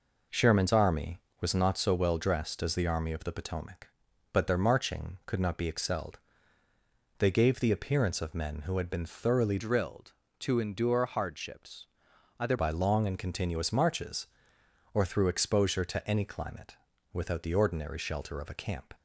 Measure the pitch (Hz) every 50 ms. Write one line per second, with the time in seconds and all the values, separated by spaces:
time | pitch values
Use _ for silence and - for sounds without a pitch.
0 | _ _ _ _ _ _ - - - 120 107 101 95 90 113 110 104 92 82 76
1 | 76 80 82 - _ _ _ _ - 85 - 92 92 95 95 - - 104 92 87
2 | 90 87 85 82 - 98 90 82 80 - - - 87 82 - 92 87 85 82 80
3 | 80 82 80 78 - 85 73 - - - 82 80 - - 95 _ - _ _ _
4 | _ _ _ _ _ _ - 101 - - 90 90 95 113 127 131 - - - 78
5 | 78 82 92 - _ - - 92 92 87 82 - 87 82 78 - - - 92 80
6 | 73 - - - _ _ _ _ _ _ _ _ _ _ _ _ _ _ _ _
7 | _ _ _ _ 104 98 90 113 117 131 123 - - 113 101 - - - 139 147
8 | 123 92 82 - 85 78 - 82 78 73 76 76 69 87 92 92 90 87 - 87
9 | 85 - - - - 117 123 127 117 104 101 92 90 107 120 120 90 - - -
10 | - - _ _ _ _ _ _ - - 127 120 113 104 98 95 117 120 120 123
11 | 123 - - 113 101 87 78 - - - - - _ - - - - _ _ _
12 | _ _ _ _ _ _ _ _ 120 120 131 113 80 78 78 82 90 98 104 110
13 | 110 101 95 - - 92 87 - 92 87 82 80 82 - - 127 160 170 - -
14 | 85 73 - - - _ _ _ _ _ _ _ _ _ _ _ _ _ _ 107
15 | 95 - - - 95 90 87 - - - 110 104 101 95 - 92 90 - - 101
16 | - - 104 107 101 - - - - - 98 98 - - - _ _ _ _ _
17 | _ _ - 90 82 - 90 80 - 82 85 98 107 101 85 80 73 - 71 71
18 | - - 80 71 71 - 76 73 71 - 76 - - - 92 64 - _ - _